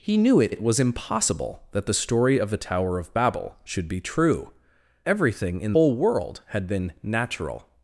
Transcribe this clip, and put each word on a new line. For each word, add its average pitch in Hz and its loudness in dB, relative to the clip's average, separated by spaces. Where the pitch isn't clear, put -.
He 214 2
knew 214 6
it 104 2
it - -6
was 113 2
impossible 120 -2
that 101 -2
the 107 -2
story 123 2
of 104 0
the 104 -2
Tower 90 -2
of 87 -8
Babel 113 -2
should 85 -6
be 92 -4
true. 156 0
Everything 113 -2
in 104 -2
whole 156 4
world 127 -2
had 98 -4
been 92 -2
natural. 104 -6